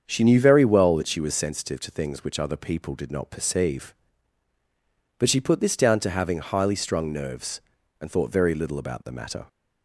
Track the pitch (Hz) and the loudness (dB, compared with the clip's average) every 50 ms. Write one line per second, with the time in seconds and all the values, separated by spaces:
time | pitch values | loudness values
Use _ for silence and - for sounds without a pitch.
0 | _ - - - 113 117 123 123 127 139 139 147 139 110 104 98 92 87 82 78 | _ -8 -2 4 6 6 6 8 8 8 8 8 6 6 6 6 6 6 4 2
1 | 76 - - 85 76 76 71 - - 76 73 - - - 71 65 - - _ - | 0 -4 -4 -4 -4 -4 -4 -4 -4 -6 -6 -8 -8 -8 -8 -8 -8 -10 _ -6
2 | 80 73 71 - - 71 - - 73 71 73 71 - - 85 82 - - 69 64 | -6 -6 -6 -8 -8 -8 -6 -4 -4 -4 -6 -8 -6 -6 -6 -6 -6 -8 -8 -8
3 | 71 65 71 69 - _ - - - - - 92 92 82 69 65 - - _ _ | -8 -8 -8 -8 -8 _ -10 -6 -6 -2 0 0 0 0 -2 -6 -10 -16 _ _
4 | _ _ _ _ _ _ _ _ _ _ _ _ _ _ _ _ _ _ _ _ | _ _ _ _ _ _ _ _ _ _ _ _ _ _ _ _ _ _ _ _
5 | _ _ _ _ - 120 - 135 - - 165 - 214 202 - - 131 117 110 107 | _ _ _ _ 0 0 0 0 2 2 0 2 2 -2 0 2 4 4 4 2
6 | - 101 90 92 92 82 90 80 76 - 101 95 98 101 104 98 - - 98 82 | 0 -2 -2 -2 -2 -2 -4 -6 -4 -4 -2 0 0 0 0 -2 -4 -4 -2 -2
7 | 80 78 76 73 69 67 64 62 - - - - _ _ _ _ _ _ _ _ | -2 -4 -6 -6 -6 -8 -10 -10 -10 -12 -12 -14 _ _ _ _ _ _ _ _
8 | 78 78 - 92 76 60 - 95 90 85 80 76 82 71 73 71 64 64 62 58 | -14 -4 -2 -2 -2 0 0 0 0 0 0 -2 -4 -6 -6 -8 -8 -8 -10 -10
9 | - 60 62 62 57 - - - - _ _ _ _ _ _ _ | -12 -14 -12 -12 -12 -12 -12 -14 -14 _ _ _ _ _ _ _